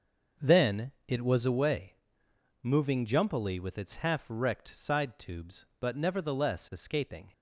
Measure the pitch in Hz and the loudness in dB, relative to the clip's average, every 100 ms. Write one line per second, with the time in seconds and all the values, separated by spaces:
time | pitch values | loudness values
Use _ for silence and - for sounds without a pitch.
0 | _ _ _ _ 135 180 123 101 127 _ | _ _ _ _ 6 6 6 0 -6 _
1 | - 123 123 127 123 123 147 101 98 _ | -4 -2 2 2 4 2 2 0 -6 _
2 | _ _ _ _ _ _ 120 143 143 127 | _ _ _ _ _ _ 2 2 2 0
3 | 113 135 208 131 101 92 92 - 98 - | 2 2 2 0 -2 -2 -4 -6 -8 -4
4 | 160 156 - 113 127 104 - - - 147 | -2 -2 -4 -2 -2 -2 -8 -12 -2 -2
5 | 139 - - 85 82 - - _ 123 127 | -2 -8 -10 -10 -10 -14 -16 _ -4 -2
6 | 170 190 151 135 143 90 - 95 - 151 | -2 -2 -4 -2 -2 -2 -8 -10 -4 -4
7 | 135 82 92 _ | -4 -10 -14 _